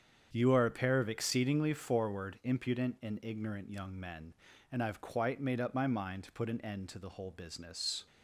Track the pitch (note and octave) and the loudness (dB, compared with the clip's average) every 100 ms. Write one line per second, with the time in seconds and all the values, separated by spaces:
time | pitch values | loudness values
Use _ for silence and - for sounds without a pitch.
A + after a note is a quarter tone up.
0 | _ - - A2+ B2 C3 A#2 - B2+ C3 | _ -20 -6 4 8 8 6 4 4 4
1 | A2 A2+ - B2+ B2+ D3 D3+ D3 - A#2 | 2 -2 0 2 4 4 2 -2 2 2
2 | A2 G2 F#2+ F#2+ B2+ B2+ - B2 B2+ A#2 | 2 -2 -6 -6 -2 0 0 0 -2 -4
3 | A2 G#2+ A2+ A2 G#2+ G2+ F#2+ G2+ F#2+ F#2+ | -6 -6 -6 -4 -4 -6 -8 -8 -8 -8
4 | F2+ D#2+ D#2+ - - - _ B2 A2+ G2+ | -8 -10 -14 -18 -20 -20 _ -2 -2 -4
5 | - A#2+ A#2 B2+ C3+ B2 B2 B2+ C3+ A2+ | -4 0 0 0 -2 0 0 0 0 0
6 | F#2+ F#2+ F#2 - A2+ A#2 A2 G2+ F#2 F#2+ | -2 -6 -10 -4 -2 -2 -6 -8 -8 -10
7 | F#2 - F#2+ E2+ E2+ - E2+ D#2+ D3+ - | -12 -8 -10 -10 -12 -12 -12 -4 -4 -4
8 | - - | -8 -20